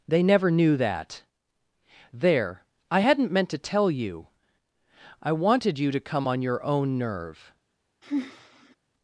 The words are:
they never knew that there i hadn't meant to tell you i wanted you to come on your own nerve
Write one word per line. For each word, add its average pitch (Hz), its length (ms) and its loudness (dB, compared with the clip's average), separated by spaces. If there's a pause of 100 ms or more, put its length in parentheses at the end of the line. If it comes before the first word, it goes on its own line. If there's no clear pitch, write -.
they 165 160 2
never 190 260 4
knew 165 280 4
that 98 440 -4 (880)
there 120 540 0 (240)
i 185 120 2
hadn't 254 320 2
meant 190 180 0
to 156 80 -4
tell 202 320 0
you 98 380 -6 (920)
i 156 120 -2
wanted 185 440 0
you 143 140 0
to 135 80 -2
come 139 260 -4
on 127 140 -2
your 127 240 -4
own 139 340 -2
nerve 92 540 -8 (1500)